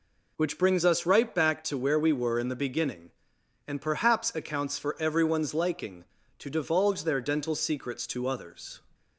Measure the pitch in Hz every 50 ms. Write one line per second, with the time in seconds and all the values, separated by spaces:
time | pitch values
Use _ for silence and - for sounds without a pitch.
0 | _ _ _ _ _ _ _ - 156 151 - - 180 185 185 180 156 180 165 -
1 | - 170 190 220 240 233 - 180 160 156 156 156 - - 147 127 127 139 151 156
2 | 156 160 151 123 123 117 117 120 120 127 127 123 143 135 123 156 165 139 101 85
3 | 85 87 _ _ _ _ _ _ _ _ _ _ _ - 143 139 - 156 151 -
4 | 214 233 233 220 - - - 160 - - 151 143 143 139 - - - 147 - -
5 | 160 160 151 165 165 156 160 160 156 135 - 156 170 185 175 - 117 101 92 87
6 | 87 _ _ _ _ _ _ _ - 143 135 160 135 - 165 180 202 208 196 165
7 | 156 165 143 135 120 143 147 151 143 160 156 - - - 156 135 - 123 117 -
8 | - - - 123 127 131 135 107 92 85 87 - - - - - _ _ _ _
9 | _ _ _